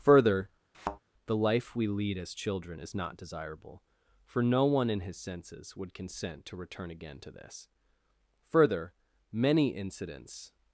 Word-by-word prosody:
Further, 110 -9 +8 0.8
the 110 - +1
life 110 +3 +1
we 115 -2 +1
lead 100 -1 -1
as 85 -2 -7
children 90 -5 -5
is - - -12
not - - -5
desirable, 80 -1 -11 0.4
for 125 - -2
no 125 +2 +5
one 140 -4 +4
in 105 -2 0
his 90 -1 -9
senses 90 -3 -11
would 95 -2 -10
consent 90 -1 -8
to - - -12
return 90 0 -10
again 80 -4 -14
to - - -15
this. - - -15 0.8
Further, 145 - +5 0.4
many 135 +4 +4
incidents 95 -1 -10
100 Hz, 145 wpm, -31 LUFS, 90-120 Hz, 0.8 s, Further